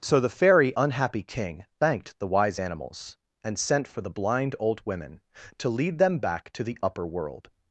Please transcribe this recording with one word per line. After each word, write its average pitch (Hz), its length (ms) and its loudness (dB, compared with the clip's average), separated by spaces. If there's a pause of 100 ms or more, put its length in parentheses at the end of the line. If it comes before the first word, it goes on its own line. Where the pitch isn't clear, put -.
So 147 160 4
the 123 140 0
Fairy 170 420 6
unhappy 127 460 0
King 90 420 -8 (140)
thanked 151 400 0
the 101 80 -6
wise 98 340 2
animals, 85 600 -8 (260)
and 107 160 -6
sent 143 260 0
for - 140 -10
the 92 160 -10
blind 123 440 0
old 110 260 0
women 80 340 -6 (380)
to - 100 -4
lead 151 320 -2
them 185 200 4
back 87 340 -4
to 123 100 -6
the 113 180 -6
upper 95 240 -2
world. 80 440 -8 (220)